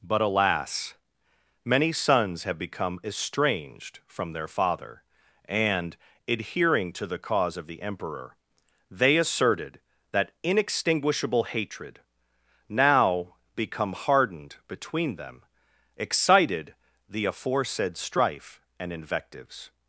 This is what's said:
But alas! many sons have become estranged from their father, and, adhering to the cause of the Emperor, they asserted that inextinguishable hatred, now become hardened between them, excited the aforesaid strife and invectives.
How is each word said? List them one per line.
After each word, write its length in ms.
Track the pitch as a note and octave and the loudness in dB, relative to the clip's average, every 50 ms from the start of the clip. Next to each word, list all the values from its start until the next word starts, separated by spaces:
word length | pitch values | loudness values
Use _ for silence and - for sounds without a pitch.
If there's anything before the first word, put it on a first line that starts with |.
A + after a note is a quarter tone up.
| - | -2
But 180 | F2 G#2+ G#2+ | 0 2 2
alas! 720 | G#2+ G#2 F#2+ G2 G2 F#2+ F2 D2+ C#2 - - - - - - _ _ _ _ _ _ _ _ _ _ _ _ _ _ | 2 4 4 4 4 4 4 2 -2 -6 -8 -8 -8 -10 -14 _ _ _ _ _ _ _ _ _ _ _ _ _ _
many 280 | A#2+ B2 C3+ D3+ E3 | 0 2 2 2 0
sons 520 | D#3 - - - C#3 B2 G#2+ F#2+ F2 E2 - | -2 0 4 4 6 6 4 0 -4 -6 -4
have 140 | G2+ F2 | -6 -4
become 420 | D#2+ F2 - - - G2+ F2+ F2+ F2+ - | -4 -6 -10 -4 -4 -4 -4 -4 -6 -8
estranged 960 | G#2+ - - - - - C#3 D3 C#3+ A2+ E2 D2 C2+ A1 G1+ - - - - _ | -8 -6 -6 -8 -4 -2 0 2 2 0 -2 -6 -12 -16 -16 -18 -18 -18 -20 _
from 260 | _ - - F#2 E2+ D#2+ | _ -8 -6 -6 -6 -4
their 140 | D#2+ D#2 | -6 -8
father, 560 | D#2 - - F#2+ F2+ E2+ - - A1 A#1 - _ _ _ _ _ _ _ _ _ | -6 0 0 2 2 0 -2 -6 -16 -18 -20 _ _ _ _ _ _ _ _ _
and, 500 | - F#2+ G#2+ A2 G#2+ G2 F2+ F2 E2+ - _ _ _ _ _ _ | -4 -2 0 0 2 0 0 -2 -6 -10 _ _ _ _ _ _
adhering 640 | - A#2+ G2 A2+ - - F3 E3+ E3+ D#3 A#2 F#2+ F2 F2 | -4 -4 -4 -4 -6 -2 0 2 2 2 2 0 -2 -6
to 120 | - G#2+ | -8 -6
the 140 | F2 F2+ E2+ | -6 -6 -8
cause 360 | - - A2+ G2+ F#2 F2 E2 | -4 -2 0 0 0 0 -2
of 120 | F2 D#2 | -6 -10
the 160 | D#2 E2 - - | -10 -12 -8 -6
Emperor, 520 | G#2 G2+ F2+ F#2 E2 D2+ C2+ B1+ B1 - _ _ _ _ _ _ _ _ _ _ _ | -8 -6 -6 -8 -8 -8 -8 -12 -14 -18 _ _ _ _ _ _ _ _ _ _ _
they 260 | F#2+ F#2 B2 C3+ D3+ | -2 2 2 4 4
asserted 640 | E3 E3 - - - C#3 A#2+ G#2+ E2+ D2+ C#2+ - - _ _ _ _ _ _ | 4 2 0 0 2 4 4 4 2 -2 -12 -12 -20 _ _ _ _ _ _
that 200 | - G2+ G2 - _ _ | 0 0 0 0 _ _
inextinguishable 1000 | - E3 F#3+ G#3+ G3+ - - - - E3+ D#3+ D#3 C#3 D3 C#3+ - - A#2 B2 A#2+ A2 | -2 2 2 2 0 0 -6 -2 0 0 0 2 2 0 0 0 -2 0 2 0 0
hatred, 560 | - - A2+ G#2 - - - D#2 C2+ - - _ _ _ _ _ _ _ _ _ _ _ _ _ | 0 -4 -6 -6 -6 -10 -12 -12 -14 -14 -20 _ _ _ _ _ _ _ _ _ _ _ _ _
now 680 | _ G#2+ A#2+ C3+ C#3+ C#3+ C3 A#2 F#2+ F2+ F2+ F2 F#2 _ _ _ _ _ | _ 2 4 6 6 8 8 6 6 4 2 -2 -6 _ _ _ _ _
become 360 | - A2+ - - - G#2+ G2 | -6 -6 -6 -2 -2 -2 -2
hardened 640 | F#2 - - - C#3 C#3 C3 G#2+ F2+ D#2 D2 C#2+ - - _ - | -2 -4 0 4 4 4 4 2 -2 -14 -14 -16 -20 -20 _ -14
between 480 | - - - - - D#3+ E3+ C#3+ F#2+ | -14 -12 -10 -6 -4 -4 -2 -4 -4
them, 260 | D2+ D2 C2 B1+ B1+ _ _ _ _ _ _ _ _ _ _ _ - | -6 -12 -14 -14 -18 _ _ _ _ _ _ _ _ _ _ _ -10
excited 760 | A2 - - - - - F#3 G3 F3 A#2 F#2 D#2+ D2+ - - _ _ _ _ _ _ _ | -6 -2 -2 0 4 6 6 6 6 4 0 -4 -4 -10 -18 _ _ _ _ _ _ _
the 180 | G2+ A2 G#2 | -4 0 0
aforesaid 720 | F#2+ F2 - - C3 B2+ C#3 C3 - - - G#2 F#2 F2 - | 0 -2 -2 -4 0 0 0 0 -2 -2 -2 -2 -2 -2 -6
strife 640 | - - - C3+ B2 G2 D2+ C#2+ - - - - _ _ _ _ | -10 -2 2 2 2 2 0 -6 -16 -20 -20 -20 _ _ _ _
and 120 | F2+ F2 | -6 -6
invectives. 800 | F2 E2 D#2 D2+ F2+ D#2+ - _ - C2+ B1+ _ - - - - _ _ _ | -6 -8 -4 -4 -4 -4 -4 _ -16 -16 -16 _ -16 -18 -18 -18 _ _ _